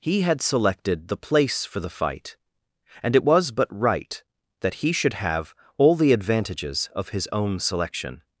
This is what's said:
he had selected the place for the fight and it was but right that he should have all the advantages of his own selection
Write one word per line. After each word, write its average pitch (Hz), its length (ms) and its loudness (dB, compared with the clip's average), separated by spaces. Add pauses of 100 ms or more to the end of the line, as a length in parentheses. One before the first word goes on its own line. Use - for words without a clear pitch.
he 190 200 0
had 170 200 0
selected 95 680 0
the 101 80 -2
place - 460 0
for - 160 -8
the 85 100 -6
fight - 460 -6 (680)
and 120 120 0
it 131 80 6
was 156 280 4
but 120 180 0
right 101 540 -4 (380)
that 95 200 -2
he 156 100 0
should 127 300 -2
have 80 320 -4 (240)
all 151 180 6
the 156 160 4
advantages 104 840 -2
of 95 140 -6
his 98 220 -6
own 101 280 -2
selection 82 640 -6 (160)